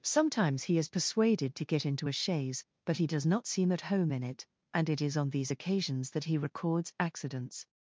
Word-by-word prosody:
Sometimes 220 - +3
he 175 - +2
is 160 -2 +1
persuaded 190 - +2
to 155 - -4
get 150 -1 0
into 145 0 -1
a 140 - -1
chaise, 135 -5 -1 0.2
but 170 - 0
he 170 -3 +2
does 155 -1 -1
not 195 +9 +3
seem 185 -2 +2
at 175 -2 0
home 180 -2 +1
in 130 -2 -2
it, 125 +2 -8 0.3
and 165 -1 +2
it 150 -1 0
is 145 0 0
on 145 -2 +1
these 135 -1 -2
occasions 140 -4 -1
that 155 -2 -3
he 160 -1 +1
records 165 +3 -2
accidents. 140 -7 -4
155 Hz, 215 wpm, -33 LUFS, 140-175 Hz, 0.3 s, Sometimes